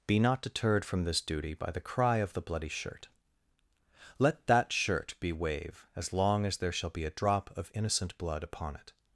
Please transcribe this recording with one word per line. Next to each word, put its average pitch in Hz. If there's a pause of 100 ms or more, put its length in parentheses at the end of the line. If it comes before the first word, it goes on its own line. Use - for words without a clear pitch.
Be 104
not 123
deterred 107
from 90
this 85
duty 78
by -
the 78
cry 120
of 104
the 92
bloody 80
shirt. - (1120)
Let 147
that 120
shirt -
be 90
wave 78 (100)
as -
long 101
as 98
there 90
shall -
be 80
a 78
drop 101
of 92
innocent 104
blood 80
upon 78
it. - (220)